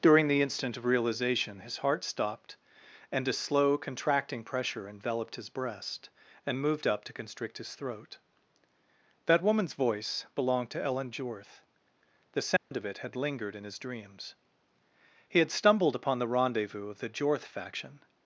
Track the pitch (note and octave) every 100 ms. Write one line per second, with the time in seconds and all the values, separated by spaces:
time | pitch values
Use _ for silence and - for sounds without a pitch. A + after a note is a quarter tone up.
0 | E3 D#3 D3+ C#3+ C#3 - C3 A#2 A#2+ B2
1 | A#2 A2+ B2 B2 - G2 G#2+ - C#3 E3
2 | - - G#2+ A2 - - _ - - -
3 | - C3 C3 - - C#3+ C#3+ C#3+ C#3+ B2+
4 | - C#3 C3+ B2 A2 B2+ B2+ A#2 G2+ G#2
5 | A#2+ A#2 A2+ - G#2 - B2+ G#2 - -
6 | - _ - - - C3 C#3+ D3+ B2+ G#2
7 | - - A2 - A2+ - A2+ - C3+ G#2+
8 | A#2 - _ _ _ _ _ _ _ _
9 | _ _ - E3 F#3+ A3 F3+ - B2+ G#2+
10 | G#2+ - - - B2+ B2+ B2 D#3+ F3 C3
11 | C3 A#2 B2+ G#2 - - _ _ _ _
12 | _ _ _ C#3+ - F#3 _ B2+ G2+ -
13 | A2 B2 C#3+ C#3 G#2 G2+ G#2 - B2+ A#2+
14 | G2+ G2 - - _ _ _ _ _ _
15 | _ _ _ F3 D#3 - G#3 G#3+ E3+ A#2+
16 | - B2 A#2+ B2 B2+ A2+ G#2 G#2 G2+ G#2
17 | A#2 - D3 C#3 - - F#2+ - - D3
18 | _ _